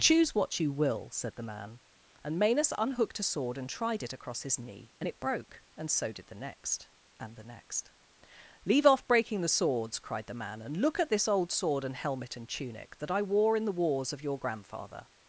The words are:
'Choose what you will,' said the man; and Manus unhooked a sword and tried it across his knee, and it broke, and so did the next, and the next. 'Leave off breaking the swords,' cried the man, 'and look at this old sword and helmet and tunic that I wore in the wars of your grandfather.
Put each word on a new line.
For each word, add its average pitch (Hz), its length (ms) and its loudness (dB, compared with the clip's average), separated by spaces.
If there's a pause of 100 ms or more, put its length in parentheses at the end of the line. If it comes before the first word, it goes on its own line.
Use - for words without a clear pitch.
'Choose 320 320 6
what - 260 0
you 151 120 2
will,' 123 400 0
said - 240 -6
the 117 140 -8
man; 107 300 -12 (440)
and 156 160 -2
Manus 240 360 2
unhooked 247 440 0
a 208 40 -4
sword 123 320 -2
and 127 140 -6
tried 226 320 -4
it 120 120 -6
across - 280 -8
his 135 160 -2
knee, 110 420 -14
and - 80 -4
it - 140 -6
broke, 233 420 -4 (140)
and 160 160 -6
so 113 220 -2
did - 140 -14
the 101 120 -14
next, - 480 -8 (320)
and 113 160 -10
the 110 80 -16
next. - 460 -10 (760)
'Leave 269 220 4
off 269 200 8
breaking 226 360 4
the 170 80 0
swords,' 123 500 0
cried 110 280 -6
the 104 60 -8
man, 110 280 -8
'and 139 160 -4
look 294 220 2
at 330 100 2
this 214 180 2
old 190 240 2
sword 143 320 2
and 131 140 -4
helmet 131 400 -4
and 117 100 -10
tunic 110 520 -8
that 151 120 -4
I 202 100 2
wore 214 360 4
in 214 80 0
the 190 100 0
wars 147 380 2
of 143 100 -10
your 143 140 -2
grandfather. 107 680 -8 (220)